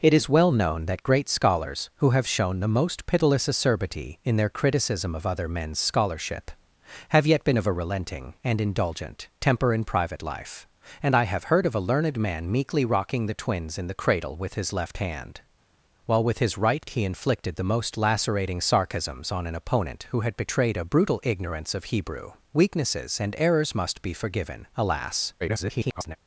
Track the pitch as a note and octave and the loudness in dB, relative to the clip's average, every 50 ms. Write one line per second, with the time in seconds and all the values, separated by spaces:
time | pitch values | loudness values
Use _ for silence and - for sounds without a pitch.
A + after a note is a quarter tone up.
0 | - D#3+ D3+ D#3 - - C3+ D#3+ F3 F3+ C#3 A2 F#2+ D#2+ D#2 E2 E2 F2 F#2 - | 8 8 6 6 4 6 6 6 6 6 4 4 2 2 0 -2 -2 -4 -4 -2
1 | _ - C3 C#3 - - - - - G#2 F#2 E2 - C2+ - - - - _ _ | _ 2 2 2 2 -2 -2 2 4 4 4 2 0 -4 -6 -8 -10 -12 _ _
2 | D3 C3+ A#2+ C3 B2 - - - G2+ F2+ F#2 F#2 F#2+ G#2+ G#2+ A#2+ D3+ F3+ - - | 2 4 4 4 2 0 0 0 0 0 0 0 0 2 2 2 2 0 -4 -8
3 | - - - E3+ E3 D3 C#3+ B2+ - - C3 - - C#3 A#2 G2+ G2 F2 - D#2 | -4 0 2 4 4 4 4 4 2 0 -2 2 2 2 2 2 -2 -6 -6 -10
4 | C2+ B1+ - _ _ C3+ A2+ G#2+ G#2+ G#2 _ - - C#3 C3 C3+ - - A2 F2+ | -10 -10 -12 _ _ 0 2 2 2 0 _ 2 2 2 2 2 0 0 -2 -2
5 | - F#2 D#2+ D#2+ E2+ G2 F2+ E2+ F2 D#2+ E2+ E2+ D#2+ D#2 D2+ - - - - B2+ | -2 -4 -4 -2 -2 -2 -2 -2 -4 -4 -4 -4 -6 -6 -6 -4 -4 0 2 2
6 | G#2+ G2 E2 D#2 - - E2 - _ - - - _ _ _ _ _ - - - | 2 2 -2 -6 -6 -8 -8 -8 _ -14 -16 -16 _ _ _ _ _ -20 -20 -20
7 | - _ - D#3 D3 D#3 D#3+ D3 _ D#3 C3 A2+ F2 G#2 F2+ F2 E2+ F2 G2 F#2+ | -6 _ 4 4 6 6 4 4 _ 2 2 4 2 2 0 0 -2 -2 -4 -4
8 | F2 - - C#2 B1+ B1+ - _ - B2+ A#2 G#2+ G#2+ G#2 F#2 - F#2+ E2+ E2 - | -4 -6 -8 -10 -10 -14 -16 _ -2 -2 0 0 0 0 0 0 -2 -2 -2 -6
9 | E2 - - - - - _ _ - C#3+ B2+ - C#3 B2 A2+ A2+ A2 - - F#2+ | -10 -10 -12 -16 -18 -20 _ _ 2 2 2 4 4 2 2 2 -2 0 0 0
10 | F2 E2+ F2 - D#2+ D#2 C#2 - - - - - - _ _ _ _ - - - | 0 0 -4 -8 -8 -8 -8 -8 -10 -14 -16 -16 -18 _ _ _ _ -20 -12 -4
11 | - C#3+ B2+ A#2+ A#2+ F#2 G2+ F2+ - - D#3+ F#3 F#3 D#3+ A#2 G#2+ F#2 F#2+ B2 C#3+ | 0 4 4 4 4 2 -2 -4 2 2 2 4 4 2 0 0 0 2 0 2
12 | E3 D#3+ C3+ A2+ G#2+ G2+ E2 D#2+ E2 F2 G#2 C3 C#3 - - D3+ C3 A2 A2+ G2 | 0 0 0 0 -2 -2 -2 -4 -2 0 0 0 0 0 0 0 2 2 2 0
13 | G2 - - B2 A2 G#2 G#2+ - - - G#2 F2 E2 D#2+ E2 - F2+ F2 F#2+ - | 0 -2 -2 -2 -2 -2 -4 -4 -4 -2 -2 -2 -4 -6 -8 -6 -6 -6 -6 -2
14 | - C#3+ G#2+ E2+ D#2+ C2+ C#2+ E2 F#2+ F#2 - A2 F#2+ - G#2 F#2 E2+ - - - | 2 2 2 2 0 -6 -6 -6 -8 -6 -4 -6 -6 -4 -4 -4 -4 -6 -6 -6
15 | G#2 F2 D#2 C#2 A1+ G#1+ - - - _ _ _ _ _ _ _ _ _ _ _ | -6 -4 -6 -8 -12 -14 -16 -20 -20 _ _ _ _ _ _ _ _ _ _ _
16 | _ - A2+ A2+ A2+ A#2+ A2+ - B2+ G#2 - G2 G2+ A2 C3+ D#3 - - - B2 | _ 0 2 2 4 2 2 2 0 0 0 2 2 2 2 0 -6 -6 -2 -2
17 | G#2 F#2+ F2+ - - C3+ A#2+ - - F#2+ E2 - F#2+ F#2 A2 A#2 A2 - - A2 | -2 -2 -2 -2 0 0 0 0 -2 -6 -4 -2 0 0 0 0 0 -4 -2 0
18 | G#2+ G#2+ A2 G2+ - - G#2+ G2+ F#2+ F2+ F2+ F2 - - - G2+ F2+ - - F2+ | 2 2 2 2 0 0 0 0 0 -2 -2 -4 0 2 4 2 2 0 -4 -6
19 | - E2 C#2 B1 - - G2+ F2+ F2 E2 E2 E2 _ - C3 A#2 F2+ C#2+ - - | -4 -6 -8 -10 -8 -4 -4 -4 -4 -4 -6 -6 _ 0 0 0 0 -2 -6 -12
20 | - - - A#2 G#2+ A#2 - - - - - - B2+ A#2 G2+ F#2 F2 F2 - D#3 | -8 -4 -2 -2 -2 -2 -4 -4 -6 -2 0 2 2 2 0 -2 -2 2 4 4
21 | G3+ - C3+ G2+ - C3+ G#2 F2+ F#2+ E2+ E2 D#2 D#2 - - F#2+ - - B2 G#2 | 4 4 0 0 0 -2 -2 0 -2 -4 -4 -6 -6 -6 -6 -6 -4 -2 -2 -2
22 | F2 - D2+ B1+ G1+ - - - _ _ - D3 F3+ G3+ - F3 C3+ - - D#3 | -2 -2 -8 -10 -10 -14 -18 -20 _ _ 4 4 4 4 4 -2 -2 -2 -4 -6
23 | - B2+ - - G#2+ G2+ G#2 - D#3 E3+ E3+ D#3 D3+ - - G#2+ F2 - - - | -6 -6 -4 -2 -2 -4 0 0 2 2 4 2 0 0 -2 -2 -2 -2 -6 -6
24 | - F#2+ E2 - - G#2+ F#2 G#2 E2+ - C2+ G#1+ - - _ - A2 F#2+ E2 C#2+ | -6 -6 -4 -4 -6 -4 -2 -4 -4 -4 -8 -12 -14 -10 _ -2 0 0 0 -2
25 | B1 - - - - - - _ F2+ D#2+ A2 - F2 - - - - - - - | -4 -6 -4 -6 -6 -6 -6 _ -2 -2 -2 -2 -4 -4 -4 -2 -2 -2 -4 -6
26 | - E2 D#2 _ _ | -10 -10 -12 _ _